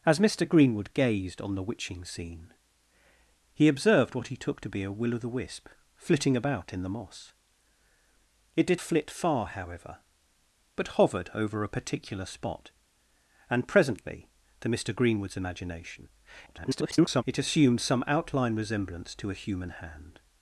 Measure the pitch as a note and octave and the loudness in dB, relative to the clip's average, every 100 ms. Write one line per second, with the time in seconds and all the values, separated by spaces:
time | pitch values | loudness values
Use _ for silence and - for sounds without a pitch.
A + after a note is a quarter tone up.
0 | - D#3 G#3+ - E3+ E3 C3+ G#2 G2+ - | 4 4 4 2 4 8 8 4 -2 0
1 | B2+ G#2 F#2 - G2+ G2 F#2+ - - F2 | 2 2 -2 -8 -6 -4 -4 -6 -8 -10
2 | F2+ - E2+ E2+ E2+ _ _ _ _ _ | -10 -10 -10 -12 -16 _ _ _ _ _
3 | _ _ _ _ _ - D3+ C#3 G#3+ F#3+ | _ _ _ _ _ 4 4 6 4 4
4 | A#2 B2+ A#2+ B2+ - - A2+ G2+ G2 G2+ | 4 -2 -8 -6 -6 -6 -6 -4 -4 -2
5 | A#2+ A#2+ A#2 B2 F2+ - - _ _ _ | -2 -2 -4 -6 -6 -12 -18 _ _ _
6 | - D#3+ D3 B2 C#3+ B2+ - F#2 F#2 A2 | 0 2 4 2 0 -4 -6 -8 -6 -6
7 | G2 - - _ _ _ _ _ _ _ | -10 -18 -20 _ _ _ _ _ _ _
8 | _ _ _ _ _ - E3 F3 - D#3+ | _ _ _ _ _ 0 2 0 0 -2
9 | - - F3 C3+ F2 G#2 F2 F2 - - | -2 -4 0 0 -2 -8 -10 -12 -14 -18
10 | _ _ _ _ _ _ _ - F#3+ - | _ _ _ _ _ _ _ -6 -2 4
11 | G3 G2 F2+ G#2+ G#2+ G#2+ G#2 - - C#3+ | 4 4 -4 -4 -2 -2 -4 -4 -4 -8
12 | - G2 F#2+ - G2 - - _ _ _ | -6 -10 -10 -8 -8 -8 -14 _ _ _
13 | _ _ _ _ _ A#2+ B2 G3+ C#3 G2 | _ _ _ _ _ -2 4 4 4 0
14 | - D#2+ - _ _ _ A#2 A2+ - G#2 | -8 -12 -16 _ _ _ -2 -2 -4 2
15 | A#2+ A2 G2 - F2+ F2+ F2 E2+ F2 - | 2 2 -2 -6 -8 -8 -10 -10 -12 -18
16 | - _ _ - - - - - - - | -20 _ _ -20 -20 -10 -4 -2 0 2
17 | E3+ C3 A#2+ C3 C3+ E3+ C3+ A#2 - B2 | 4 2 0 -2 0 4 6 6 2 0
18 | C3 D3 - C#3 A#2+ A2 G#2+ G#2+ F#2 E2+ | 0 -2 0 -2 0 -2 -2 -2 -4 -8
19 | F2 - G2+ F#2+ - F#2 F2+ - E2 D2+ | -12 -8 -8 -6 -6 -6 -6 -10 -14 -16
20 | D#2 - _ _ | -18 -20 _ _